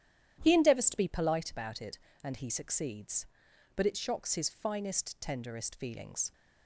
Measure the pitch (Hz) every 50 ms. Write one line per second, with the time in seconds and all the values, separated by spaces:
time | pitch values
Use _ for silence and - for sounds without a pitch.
0 | _ _ _ _ _ _ _ - - 320 349 339 302 311 277 - - - - -
1 | 196 170 - - 165 160 160 165 160 - - 123 113 110 107 - 113 104 - -
2 | - - _ _ - 139 131 - 135 120 - - 143 - - - 165 131 104 104
3 | 101 - - - - - _ _ _ _ _ _ _ _ _ - 190 202 - -
4 | - - 233 - - - - 170 156 - - - - 214 208 208 202 196 190 -
5 | - - - _ - - 143 123 117 120 113 117 113 - - - 139 120 113 104
6 | 101 101 92 - - - _ _ _ _ _ _ _